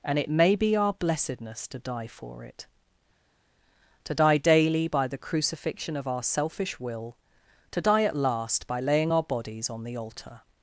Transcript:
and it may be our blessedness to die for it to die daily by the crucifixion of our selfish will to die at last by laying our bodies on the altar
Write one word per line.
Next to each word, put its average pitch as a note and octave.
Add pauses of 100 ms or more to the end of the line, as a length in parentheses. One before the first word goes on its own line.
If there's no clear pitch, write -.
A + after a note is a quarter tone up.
and D3
it C#3+
may E3
be G#3+
our G3+
blessedness B2+
to B2+
die A#2+
for A#2+
it A#2+ (1400)
to D3+
die D#3
daily D#3+
by C3+
the C3+
crucifixion -
of C3+
our B2+
selfish -
will A#2 (540)
to E3+
die G#3+
at G#3
last A#2+
by B2
laying D3+
our E3
bodies A2+
on A2+
the A#2+
altar A2+ (200)